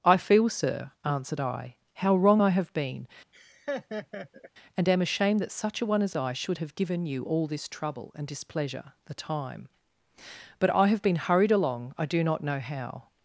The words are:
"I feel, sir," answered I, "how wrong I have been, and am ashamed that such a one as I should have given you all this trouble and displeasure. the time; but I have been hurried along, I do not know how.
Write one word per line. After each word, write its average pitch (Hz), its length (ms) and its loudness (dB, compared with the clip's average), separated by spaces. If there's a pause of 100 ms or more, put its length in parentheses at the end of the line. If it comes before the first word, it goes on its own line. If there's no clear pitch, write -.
"I 180 140 8
feel, 214 320 6
sir," - 440 -4 (120)
answered 143 340 -2
I, 123 360 -6 (180)
"how 190 220 4
wrong 202 260 6
I 202 120 4
have 180 220 0
been, 131 320 -4 (1700)
and 180 140 2
am 185 120 4
ashamed 202 380 0
that - 140 -4
such - 280 -6
a 247 40 -2
one 214 180 2
as 190 140 -2
I 131 160 -2
should 170 240 -4
have 156 180 -8
given 175 300 -2
you 135 180 -4
all 160 240 0
this 147 220 -8
trouble 147 460 -8
and 147 120 -8
displeasure. 139 680 -8 (100)
the - 100 -12
time; 139 540 -8 (920)
but 185 120 4
I 196 180 4
have 214 140 0
been 180 120 2
hurried 185 380 4
along, 131 440 -2
I - 80 -2
do 170 200 0
not 160 180 -2
know 143 160 -4
how. 127 520 -10 (140)